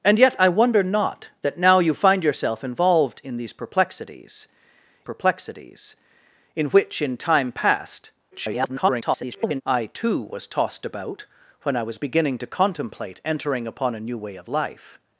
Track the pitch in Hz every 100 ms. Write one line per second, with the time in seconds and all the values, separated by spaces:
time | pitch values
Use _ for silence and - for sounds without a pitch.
0 | 190 214 247 - 185 175 247 220 185 208
1 | 175 - - _ - 170 185 185 170 143
2 | 190 196 160 131 123 110 131 123 180 170
3 | 139 - 139 120 117 - 117 185 185 -
4 | - 65 - - - _ _ _ _ _
5 | - 117 185 180 - 85 64 - - -
6 | _ _ _ _ _ - 147 196 - -
7 | 143 123 - 156 127 - 208 101 78 -
8 | - _ _ - 110 113 127 131 - 123
9 | 117 139 131 - 202 139 - 123 110 -
10 | 233 170 101 101 - - 113 - - 104
11 | 95 98 - _ _ _ 147 127 113 110
12 | 143 160 151 127 123 - 202 165 120 -
13 | 104 90 156 156 147 127 117 - 127 113
14 | 110 120 104 92 90 143 123 - - -
15 | _